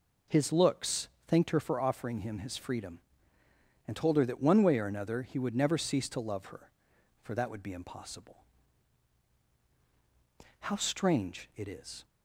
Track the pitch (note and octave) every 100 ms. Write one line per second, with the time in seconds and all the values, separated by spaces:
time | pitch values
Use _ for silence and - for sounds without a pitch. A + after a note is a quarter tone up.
0 | _ _ _ D#3 C#3 D#3+ F3+ - - -
1 | - _ - E3 E3+ D#3+ - B2+ C3 -
2 | B2 A#2 G#2 G#2+ A#2 - - A#2+ F#2+ E2+
3 | _ _ _ _ _ _ _ _ - A2
4 | D#3+ D3+ B2 B2 C3+ G#3 F#3+ B2+ G2+ G2+
5 | G2+ A#2 B2+ C3+ B2+ A2+ C#3+ D#3+ - C#3
6 | - C3+ A2 G2 - - - _ _ _
7 | _ _ - G#2+ A#2+ A2 G2 F2+ F2+ -
8 | - - - - _ _ _ _ _ _
9 | _ _ _ _ _ _ _ _ _ _
10 | _ _ _ _ - _ - G3+ - -
11 | F#3+ D3 F2+ - - - G2+ F2 - -
12 | - _